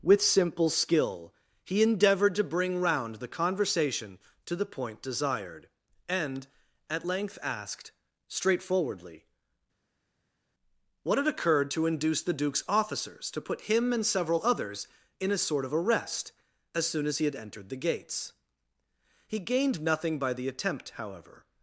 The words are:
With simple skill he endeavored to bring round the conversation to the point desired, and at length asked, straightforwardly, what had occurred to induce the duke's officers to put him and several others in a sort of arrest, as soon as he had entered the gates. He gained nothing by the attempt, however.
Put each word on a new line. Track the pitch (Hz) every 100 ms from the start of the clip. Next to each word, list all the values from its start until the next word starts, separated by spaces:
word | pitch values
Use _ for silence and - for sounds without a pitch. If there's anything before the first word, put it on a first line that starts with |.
With | 156 196
simple | - 196 175 - 165
skill | - - 165 120 90 82 _ _ _
he | - 196
endeavored | 220 208 202 196 202
to | 185
bring | 165 165 180 180
round | 175 147 117
the | 107 120
conversation | - 170 190 202 175 151 - 104 92 _ _
to | -
the | 170
point | 202 - 120 107
desired, | 131 120 143 120 92 80 - _ _ _ -
and | 185 147 135 139 _ _ _ _
at | 160
length | 175 185 202 -
asked, | 143 113 101 - - _ _ _ _
straightforwardly, | - 190 180 - 185 139 95 87 80 _ _ _ _ _ _ _ _ _ _ _ _ _ _ _ _ _ _
what | 156 233
had | 285
occurred | - 175 147 139
to | 160 165
induce | 160 156 156
the | -
duke's | 156 147 - -
officers | 208 208 139 - 87 -
to | 151
put | - 175
him | - 220 247
and | 240 214
several | 190 160 165
others | 220 185 104 104 - _ _ _
in | 190
a | 196
sort | - 147 131
of |
arrest, | 151 190 202 - - - _ _ _ _ 170
as | 160
soon | 160 147
as | 143
he | 151
had | 135
entered | 107 101 98
the | 131
gates. | 165 117 - - - _ _ _ _ _ _ _ _ _ _
He | 214
gained | 175 247 277 180
nothing | 156 156 165 151
by | 131
the | 123 131
attempt, | 127 196 147 -
however. | - 107 92 - - _ _